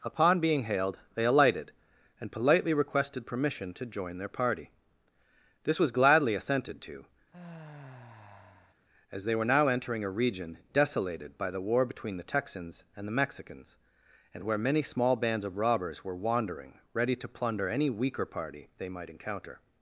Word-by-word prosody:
Upon 175 +3 +4
being 160 -4 +2
hailed 95 -4 -2 0.2
they 115 - 0
alighted, 140 +3 +5 0.5
and - - -9
politely 150 +8 +4
requested 140 -3 0
permission 120 -7 -3
to 130 - -7
join 95 -6 -7
their 100 +2 -7
party. 125 -1 -2 0.9
This 155 +1 0
was 140 - +3
gladly 130 -1 +7
assented 135 +6 -3
to, - - -12 2.1
as 95 0 -8
they 115 +1 0
were 110 0 0
now 140 +4 +5
entering 125 -4 -1
a 100 - -2
region 95 -6 -2
desolated 140 - 0
by 95 - -3
the 95 0 -6
war 120 +6 +3
between 110 -6 -8
the 85 - -11
Texans 95 -10 -4
and 100 0 -9
the 115 +5 -4
Mexicans, 70 - -4 0.6
and 85 +1 -12
where 110 0 0
many 140 +7 +2
small 125 +1 +2
bands 115 -3 -1
of 100 0 -8
robbers 115 +1 0
were 95 -2 -6
wandering, 105 - -3 0.2
ready 120 +2 +1
to - - -9
plunder 115 -5 -3
any 145 +4 +1
weaker 125 +3 -2
party 75 -2 -9
they 95 - -7
might 90 -2 -10
encounter. 80 - -9
115 Hz, 160 wpm, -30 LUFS, 95-135 Hz, 2.1 s, gladly